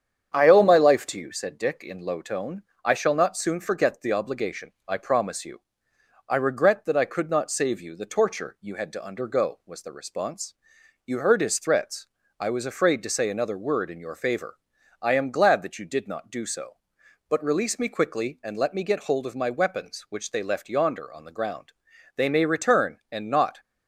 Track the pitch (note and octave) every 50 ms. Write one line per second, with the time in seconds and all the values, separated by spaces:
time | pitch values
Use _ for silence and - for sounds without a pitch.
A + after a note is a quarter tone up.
0 | _ _ _ _ _ _ - C#3 C#3+ D#3 F#3 G3+ G3+ F#3 F3 E3 D3+ D3 C#3+ B2+
1 | - - - G2 E2 - - - - - - _ A2 C3 D#3+ _ - - F#2+ F#2
2 | F2 F2+ F2 E2 - - A2 F#2 G2 B2+ F3 G3+ _ _ _ _ _ A#2+ B2+ -
3 | - D#3 D3 D3+ F3 F#3+ - - - E3+ D#3+ F3 - - G3 - D3+ B2 - _
4 | - A#2+ G#2 G#2 G#2+ A2 C3+ A#2+ A2+ F#2 - - - - _ _ _ - F#2+ G2
5 | - - C3+ B2 G#2+ F#2+ E2+ - - D#2 B1 - _ _ _ _ _ _ _ _
6 | _ _ _ _ _ - B2+ C3+ C3 C3+ C3 A#2+ D3+ G3 G#3+ G#3 _ - D3 D3
7 | B2+ - - F3 E3 D#3 E3 D3+ - - - - D3 C3+ A#2 F2 F2 E2 E2 F2
8 | G#2+ - - G#3 D#3 G2+ - - F2 C2+ - _ G2+ G2+ F#2+ F#2+ A2 D#2+ D#2 G#2
9 | - G2 F#2+ F#2+ B2+ A2+ - C3 G#2+ F#2 - _ _ - E2+ - - E2 C#2 D2
10 | - - _ F2 F#2 A#2 E3+ - - - _ _ _ _ _ _ _ _ _ _
11 | _ - B2+ A#2+ C3+ F#3 A#3 G#3 D#3 A2 - - - - D3+ F#2+ - _ - -
12 | - _ _ _ _ _ _ _ G#2 G#2+ B2 B2 A#2 C3 - - F#3 F3+ D3+ A#2
13 | G2+ G#2+ - - A#2+ G#2 G2+ A2 A#2+ G#2+ G#2 F#2+ G#2 C#3 D3+ A#2 F#2+ E2+ E2+ E2+
14 | E2+ E2 D#2+ - - B2+ A#2+ A2 - - - _ _ _ _ _ _ _ _ _
15 | - A#2 B2+ C3+ C3+ C3 B2 D3 G3 G3+ D#3 G#2+ F2+ F#2+ - - G#2 E2+ - C3+
16 | G#2 G2+ F#2 D#2 _ _ - A#2+ A2+ G2 - - C2+ B1 _ _ _ _ _ _
17 | _ - _ _ _ _ D3+ D#3 D3+ D3 D3 F3 A#3 A3 - - A#3+ A#3 - -
18 | D#3+ - - A2+ A2+ B2+ D3+ _ - G#2+ G#2 G#2+ C3 - - F#3+ F#3 F3+ G3+ -
19 | - - C#3 C3+ B2+ C3 A#2 C3 B2+ B2 B2 D3 F#3 F#3 - - - - - -
20 | - _ G#2 G#2 - - - A2 G2 G2 G2+ - - - A2 C#3 D#3+ D#3+ B2 -
21 | D2 - - D#2 D#2 E2 E2 F#2 A2 G#2+ F2 C2+ - - _ _ _ _ _ -
22 | - _ _ - C3 C#3 C#3+ D#3 E3 D#3 D#3+ D#3 - B3 B3 F3+ A#2 E2+ D2 _
23 | _ _ A#2 G#2+ G#2+ A2 C3 D3+ C3 - - - _ _ _ _ _